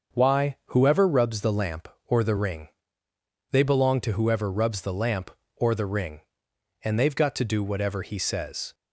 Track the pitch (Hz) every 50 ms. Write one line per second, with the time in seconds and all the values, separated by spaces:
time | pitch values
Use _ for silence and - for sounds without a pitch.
0 | _ _ _ 120 123 135 135 139 143 143 135 _ _ _ - 127 131 135 147 175
1 | 196 185 147 127 120 117 110 104 - 113 104 104 101 87 80 80 _ - _ _
2 | _ _ 135 117 113 110 107 98 104 98 85 78 78 - _ _ _ _ _ _
3 | _ _ _ _ _ _ _ _ _ _ - 135 143 135 139 131 131 131 131 131
4 | - 113 98 104 110 113 113 104 107 98 95 101 110 117 107 95 - 98 90 95
5 | 110 120 107 95 90 - - _ _ _ _ _ 123 117 113 101 107 95 101 104
6 | 92 78 76 78 _ _ _ _ _ _ _ _ _ _ _ _ - 110 107 110
7 | 131 151 139 - 151 139 - - 123 101 113 107 101 98 101 95 101 101 98 98
8 | 87 - 107 95 - - - 92 78 71 - - - - _ _ _ _